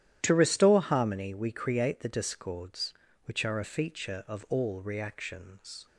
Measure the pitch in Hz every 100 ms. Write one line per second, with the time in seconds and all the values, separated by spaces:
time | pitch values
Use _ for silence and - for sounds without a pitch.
0 | _ _ - 165 156 - 196 202 - 139
1 | 113 98 98 95 113 - - 120 127 -
2 | 117 110 - - 95 87 92 - - _
3 | _ _ - - 113 107 104 - 160 -
4 | - 92 - 107 - 131 120 95 98 104
5 | 104 - - 90 92 98 - - -